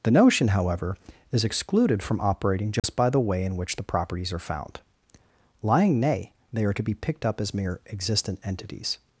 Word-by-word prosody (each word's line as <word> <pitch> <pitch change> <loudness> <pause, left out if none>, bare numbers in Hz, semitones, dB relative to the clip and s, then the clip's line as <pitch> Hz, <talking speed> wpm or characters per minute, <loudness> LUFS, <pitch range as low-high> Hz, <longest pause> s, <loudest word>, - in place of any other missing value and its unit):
The 110 - +3
notion 150 - +8
however 90 -1 0 0.3
is 120 -3 +3
excluded 195 - +2
from 110 +3 -2
operating 100 0 0
just 115 +2 -1
by 125 -1 +4
the 135 - +3
way 95 -7 0
in 95 0 -3
which 90 0 -3
the - - -7
properties 90 +1 -3
are 85 - -4
found 80 - -8 0.8
lying; 155 - +4
nay 145 +4 0 0.2
they 110 -3 -1
are 100 - +2
to 105 - -3
be 110 0 -1
picked 155 +6 -5
up 110 -1 -1
as 105 -1 -3
mere 95 -3 -3
existent 105 -1 -1
entities. 95 -2 -5
105 Hz, 190 wpm, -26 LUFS, 95-120 Hz, 0.8 s, notion